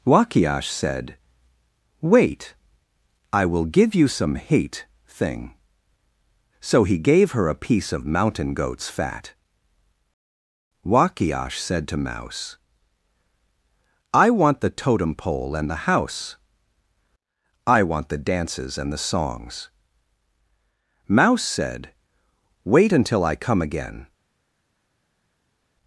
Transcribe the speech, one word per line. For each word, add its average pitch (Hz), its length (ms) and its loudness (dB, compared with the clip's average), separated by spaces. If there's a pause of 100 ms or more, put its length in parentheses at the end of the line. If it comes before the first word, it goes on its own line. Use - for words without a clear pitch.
Wakiash 104 640 2
said," 65 480 -6 (840)
Wait. 165 540 2 (760)
I 101 140 2
will 85 200 2
give 202 280 2
you 160 140 4
some 76 280 -2
hate 82 500 -2 (220)
thing." 60 460 -8 (1040)
So 127 240 2
he 92 140 2
gave 160 340 4
her 104 160 0
a 76 80 0
piece - 380 -2
of 67 120 -6
mountain 82 480 -2
goat's 64 360 -6
fat. - 440 -8 (1500)
Wakiash 87 760 0
said 85 300 -4
to 82 80 -4
Mouse," 58 600 -8 (1600)
I 190 160 6
want 170 320 2
the 101 80 0
totem 92 460 0
pole 69 400 -4
and 76 140 -4
the 82 180 -6
house. 147 500 -2 (1300)
I 117 160 4
want 80 260 -2
the 78 80 -4
dances 73 600 -4
and 71 140 -4
the 73 60 -6
songs." 62 720 -6 (1400)
Mouse 190 360 4
said," 62 480 -6 (720)
Wait 170 260 4
until 113 320 2
I 78 120 0
come 101 260 0
again." 64 460 -8 (1800)